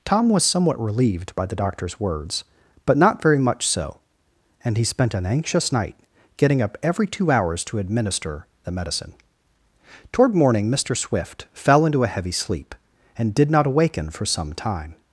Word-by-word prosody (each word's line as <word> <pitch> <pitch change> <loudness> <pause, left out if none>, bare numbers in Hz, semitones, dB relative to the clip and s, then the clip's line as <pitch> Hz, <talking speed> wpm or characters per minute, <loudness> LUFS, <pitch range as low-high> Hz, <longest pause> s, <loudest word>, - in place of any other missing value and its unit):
Tom 220 +4 +3
was 195 -7 +4
somewhat 170 -6 +3
relieved 105 -5 -1
by 90 - -2
the 95 - -7
doctor's 95 -3 -5
words, 80 -7 -4 0.4
but - - +4
not - - +5
very 155 -2 +5
much 120 -3 +1
so, - - -2 0.7
and 115 -3 -1
he 115 - +2
spent 115 +2 0
an 95 -3 -3
anxious 155 - 0
night, 120 -6 -2 0.4
getting 140 -3 +3
up 105 - -4
every 170 +8 0
two 190 -3 -2
hours 85 - +1
to 115 - -6
administer 100 -7 -3 0.2
the 90 - -9
medicine. 90 -1 -5 1.0
Toward 250 -1 +5
morning 120 - +3
Mister 135 +2 0
Swift - - -4
fell 145 +3 +5
into 145 -5 +2
a 120 - 0
heavy 90 -2 -5
sleep, 90 - -4 0.4
and 110 -3 -2
did 145 +1 +4
not 150 -2 +4
awaken 135 - +1
for 85 +6 -8
some 80 -7 -2
time. 80 -8 -7
115 Hz, 175 wpm, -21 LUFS, 95-150 Hz, 1.0 s, not